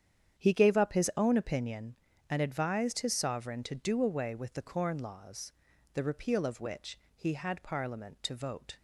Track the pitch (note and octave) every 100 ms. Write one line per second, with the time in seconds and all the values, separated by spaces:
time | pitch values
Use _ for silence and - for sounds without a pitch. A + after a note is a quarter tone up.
0 | _ _ _ _ G3 G3 G#3 G#3 G3+ F#3
1 | F3 - A3 A#3+ - C3+ A#2+ A2 A2+ A#2+
2 | _ _ _ D3 C#3+ C3+ D#3+ G3+ A#3+ -
3 | A#3+ - C#3 B2 B2 A#2 A#2+ C3 F#3 A#3
4 | A#3+ D3+ A#2 A2+ B2+ - - F3 F3 D#3
5 | A#2 F#2+ G2+ G2+ - _ _ _ _ -
6 | C#3 D3 - A#3 C#3 A2+ A#2 F#2 - -
7 | _ _ E3 D3 F3+ F3+ - D3 B2+ A#2
8 | G2+ - - A#2+ C3+ G#2+ - -